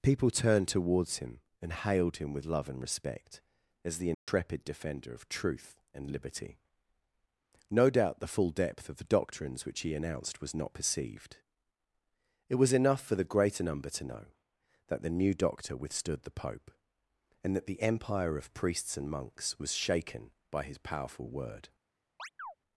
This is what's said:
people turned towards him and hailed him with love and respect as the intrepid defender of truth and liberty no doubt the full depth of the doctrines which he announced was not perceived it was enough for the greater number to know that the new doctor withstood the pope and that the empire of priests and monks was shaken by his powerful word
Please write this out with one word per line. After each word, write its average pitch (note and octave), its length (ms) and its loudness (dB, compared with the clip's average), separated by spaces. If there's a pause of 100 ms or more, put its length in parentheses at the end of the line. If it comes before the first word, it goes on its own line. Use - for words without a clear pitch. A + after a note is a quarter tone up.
people C3 280 6
turned G#2+ 360 4
towards F2+ 500 2
him B1 240 -10 (200)
and E2+ 120 -6
hailed F2+ 440 2
him D2 160 -4
with C#2+ 140 -6
love D#2 200 0
and C2 140 -8
respect - 640 -8 (420)
as E2+ 140 -4
the F2+ 100 0
intrepid E2+ 560 -2
defender C#2+ 480 -8
of - 160 -16
truth - 480 -4 (160)
and C#2+ 160 -10
liberty C2+ 480 -8 (1120)
no B2 220 8
doubt A#2 280 4
the - 140 -6
full F#2 160 4
depth E2+ 400 -2
of - 80 -12
the - 140 -2
doctrines D2+ 520 2
which - 180 -8
he D#2 120 -2
announced D#2 480 -4
was C#2+ 140 -8
not D#2 180 -4
perceived - 680 -4 (1040)
it B2+ 60 2
was B2+ 180 8
enough C3+ 300 6
for - 100 0
the F#2+ 100 2
greater G2+ 400 2
number C#2+ 280 -2
to - 120 -6
know A#1+ 220 -10 (600)
that - 160 -4
the E2 80 -2
new F#2 240 4
doctor - 420 0
withstood C#2+ 460 -4
the - 140 -10
pope - 340 -8 (720)
and F#2+ 120 2
that F#2 120 -2
the F#2+ 140 -6
empire G2+ 580 0
of - 160 -14
priests - 420 -2
and C#2+ 100 -6
monks C#2+ 520 -6
was C#2 140 -4
shaken C#2 580 -2 (180)
by D2 140 -4
his C2+ 160 -12
powerful C2 500 -8
word A#1+ 400 -10 (1080)